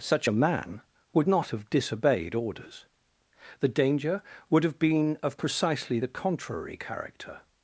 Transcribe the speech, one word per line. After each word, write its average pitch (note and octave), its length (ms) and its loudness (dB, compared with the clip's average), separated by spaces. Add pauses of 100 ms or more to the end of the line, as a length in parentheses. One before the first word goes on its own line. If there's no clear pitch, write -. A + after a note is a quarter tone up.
Such - 280 2
a A#2 40 4
man A2 500 0 (320)
would D#3+ 160 4
not F#3+ 220 2
have G#2 220 -8
disobeyed A2 640 0
orders. A2+ 500 -6 (760)
The C#3+ 60 2
danger C#3+ 540 0 (260)
would D#3 160 4
have D#3+ 140 -2
been D#3 460 2
of C#3+ 140 -2
precisely D3 640 -2
the B2 120 -2
contrary E2+ 680 -6
character. - 680 -12 (200)